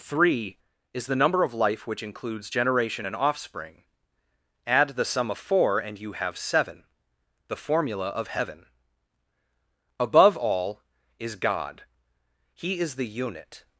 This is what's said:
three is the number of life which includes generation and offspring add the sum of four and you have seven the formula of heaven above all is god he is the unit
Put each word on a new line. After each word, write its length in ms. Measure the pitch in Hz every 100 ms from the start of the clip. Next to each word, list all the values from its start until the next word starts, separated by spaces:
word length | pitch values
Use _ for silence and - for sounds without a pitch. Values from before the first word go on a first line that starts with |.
three 560 | - 147 175 127 104 - _ _ _
is 100 | 127
the 100 | 120
number 280 | 131 147 180
of 100 | 156
life 320 | 117 107 110
which 180 | - 107
includes 480 | 110 - 120 110 104
generation 580 | 123 123 127 113 -
and 120 | 98 101
offspring 680 | 143 143 - 85 80 80 _ _ _ _ _ _ _ _ -
add 240 | 127 147
the 160 | 127 117
sum 260 | 131 117
of 60 | 101
four 420 | - 190 127 101
and 180 | 107 104
you 140 | 107
have 260 | 98 92 -
seven 460 | - 160 92 87 _ _ _ _ _ _ _
the 80 | -
formula 540 | - 160 143 101 95
of 180 | 104 110
heaven 380 | 127 104 78 _ _ _ _ _ _ _ _ _ _ _ _ _ _
above 380 | 120 151 196 175
all 460 | 117 92 92 104 _ _ _ _
is 160 | 113
god 500 | 104 110 92 73 76 - _ _ _ _ _ _
he 240 | _ 175 180
is 180 | 165 131
the 120 | 117
unit 560 | 110 127 85 - - _